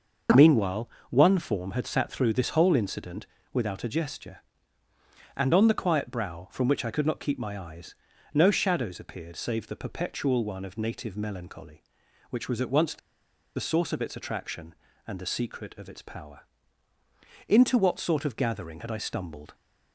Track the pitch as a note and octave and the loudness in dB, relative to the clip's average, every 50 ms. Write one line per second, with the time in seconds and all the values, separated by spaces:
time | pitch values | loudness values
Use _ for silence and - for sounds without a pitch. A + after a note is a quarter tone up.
0 | _ _ _ _ _ - - B2+ D3 E3 C#3+ A2+ G2 F#2 F#2 G#2 A#2+ _ - - | _ _ _ _ _ 6 8 10 10 10 8 6 2 2 -2 -2 -4 _ -12 -20
1 | - - - B2 D3+ F#3 G3 F3 - - G#2+ F2+ F2+ F#2+ - A#2 A2+ - - C3+ | -14 0 6 6 6 6 6 2 0 0 -2 -2 -2 -2 -4 -4 -4 -2 -2 -2
2 | B2 - - - C3 A2+ G#2+ B2+ A#2 - - D#3 E3+ F#3+ E3 A#2+ G#2 - - - | -2 -2 -2 0 0 2 2 2 -2 0 2 4 4 4 4 2 2 0 -4 -8
3 | - F2+ E2+ G#2 - _ _ _ _ _ _ C3 G#2+ G#2 G2 - - A2+ A2+ D#3+ | -10 -8 -10 -10 -10 _ _ _ _ _ _ -2 -2 -2 -4 -4 -6 -4 -2 -4
4 | D#3 C3+ - - - - F#2+ - _ _ _ _ _ _ _ _ _ _ _ _ | -4 -4 -8 -12 -14 -14 -16 -16 _ _ _ _ _ _ _ _ _ _ _ _
5 | _ _ _ - - - _ - C3+ C3+ D#3+ F#3+ A3 A3+ G#3+ - - F#3 E3 D3 | _ _ _ -20 -20 -16 _ -2 0 4 4 6 6 4 2 2 0 0 0 0
6 | - - - A#2+ G#2 F2+ E2 E2+ F2+ - - - B2 B2 C#3 - - A#2 - - | 0 -2 -4 -4 -4 -4 -6 -10 -12 -12 -2 0 2 2 2 0 -2 -4 -2 0
7 | C#3+ D3+ D3+ - - D3 C#3 B2+ A#2+ G#2 G2+ G2+ F2+ E2 D#2+ E2 - - - _ | 0 0 -2 -2 -2 -4 -4 -2 -4 -6 -6 -8 -8 -10 -12 -14 -14 -16 -20 _
8 | _ _ _ _ _ _ - C#3+ E3 G3+ - - - G3+ F3+ D3 A#2+ F#2+ F#2 - | _ _ _ _ _ _ 2 4 4 4 4 2 0 0 0 0 -2 -4 -6 -10
9 | - - - F#2 E2 E2+ E2 - - - A#2 A2+ - - A2+ _ - B2 - - | -14 -12 -12 -12 -12 -10 -12 -8 -4 -2 -2 -2 -4 -6 -10 _ -8 -8 -4 -4
10 | - - - - - C#3 B2+ B2 A2 G#2 F#2+ F#2+ F#2+ F#2+ - A2 A2 A2+ A#2 - | -6 -6 -4 -2 0 2 2 2 0 -2 -4 -6 -8 -6 -4 -2 -2 -2 -4 -4
11 | - A2 F2+ G2+ G#2 G#2+ G2+ F#2 F2 F2 - - D#2+ D2+ D2 - _ _ _ _ | -8 -8 -6 -4 -4 -4 -6 -8 -10 -12 -14 -14 -14 -16 -18 -20 _ _ _ _
12 | _ _ _ _ _ _ - A#2+ - - B2 G#2+ B2+ A2 C3 D3 E3 - - - | _ _ _ _ _ _ -8 -8 -4 -4 -2 -2 -2 0 2 0 0 0 -4 -14
13 | _ _ _ _ _ _ _ _ _ _ _ B2+ - - - E3 F3 - D#3+ A#2 | _ _ _ _ _ _ _ _ _ _ _ -6 -2 0 2 2 2 0 -2 -4
14 | A#2+ - - A2 - - A2+ G2 - - - - E2 E2 - _ _ _ _ _ | -4 -6 -6 -10 -8 -6 -6 -6 -6 -8 -10 -10 -12 -16 -18 _ _ _ _ _
15 | _ - G2+ F2+ F#2 - - - A#2+ A2 - - G#2+ G2 - - G2 F#2+ D#2 - | _ -10 -8 -8 -6 -6 -4 -4 -4 -4 -6 -12 -12 -12 -12 -14 -14 -14 -16 -16
16 | - - - F#2 D#2 D2 C#2+ - _ _ _ _ _ _ _ _ _ _ _ _ | -16 -14 -14 -12 -12 -14 -16 -20 _ _ _ _ _ _ _ _ _ _ _ _
17 | _ _ _ _ - - - - - - F#3+ A#3 B3+ - - A#3+ F#3 F#3 - - | _ _ _ _ -20 -20 -20 -20 0 4 6 6 8 6 6 4 4 4 2 0
18 | - - E3 C#3+ - C#3+ A2+ - B2+ A#2 A2+ G#2 F2+ E2 D#2+ D#2 - A2+ A2 G#2+ | 0 0 0 0 0 -4 -2 0 -2 -2 -2 -4 -6 -10 -10 -10 -6 -6 -6 -6
19 | - - - G2+ F#2 E2+ D#2 D2+ D2 - - _ _ _ _ _ _ _ | -6 -6 -4 -6 -6 -6 -8 -12 -14 -16 -20 _ _ _ _ _ _ _